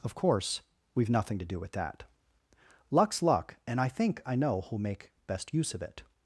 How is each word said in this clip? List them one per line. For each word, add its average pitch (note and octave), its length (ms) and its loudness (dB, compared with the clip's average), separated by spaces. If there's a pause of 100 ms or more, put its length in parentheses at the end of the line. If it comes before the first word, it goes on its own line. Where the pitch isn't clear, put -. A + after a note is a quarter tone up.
Of - 120 -4
course, B2+ 460 2 (340)
we've A#2 140 2
nothing A2+ 300 2
to F2 60 -6
do F2 140 -6
with D#2+ 140 -8
that. F2 300 -4 (880)
Luck's F#3+ 320 4
luck, C#3+ 440 2
and A#2+ 140 -2
I C3 80 2
think A3 380 0
I B2+ 100 -2
know B2 260 2
who'll A2 180 -6
make G2+ 320 -4 (160)
best - 260 -4
use D#3 200 -2
of F2 80 -8
it. - 220 -12 (220)